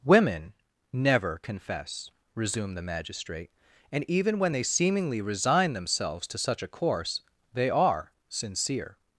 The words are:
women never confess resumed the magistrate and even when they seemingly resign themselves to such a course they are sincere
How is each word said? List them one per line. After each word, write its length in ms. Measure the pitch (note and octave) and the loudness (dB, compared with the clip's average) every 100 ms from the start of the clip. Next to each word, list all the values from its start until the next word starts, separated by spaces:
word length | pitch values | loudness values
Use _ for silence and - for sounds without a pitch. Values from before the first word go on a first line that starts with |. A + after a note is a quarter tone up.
women 500 | C3 G3+ E3 E2+ F2 _ _ _ _ | 8 8 8 0 -8 _ _ _ _
never 500 | B2+ C3+ B2+ F#2 D#2+ | 0 4 4 2 -6
confess 720 | - G2+ - E2 D2 - - _ _ | -8 -10 -6 -8 -8 -12 -14 _ _
resumed 420 | - G#2+ A2+ G2 F2+ | -4 -2 -2 -4 -6
the 60 | |
magistrate 680 | F2 E2 E2 - - E2 E2+ _ _ _ _ | -4 -6 -6 -10 -8 -8 -10 _ _ _ _
and 140 | D3 C#3+ | -6 0
even 320 | F3 G3 G#3+ | 0 2 2
when 140 | F#3 | 2
they 120 | C3+ | 0
seemingly 580 | B2 - F3+ G3 F3 A2+ | 0 2 2 2 0 -2
resign 520 | G2+ G2+ B2+ E3 F#3 | -2 0 4 4 4
themselves 540 | G#2+ E2+ - F2 D#2+ - | -2 -4 -2 -2 -6 -8
to 80 | - | -6
such 260 | - A#2 | -4 -4
a 40 | F#2 | -6
course 540 | - E3+ F#2+ E2 - _ _ _ | -2 -2 0 -2 -8 _ _ _
they 160 | B2 B2+ | -2 0
are 420 | C#3 F3+ D#2+ D#2+ _ _ | 4 4 2 -6 _ _
sincere 720 | - A2 F#2 - C3+ - - _ | -8 -6 -4 -2 -2 -6 -14 _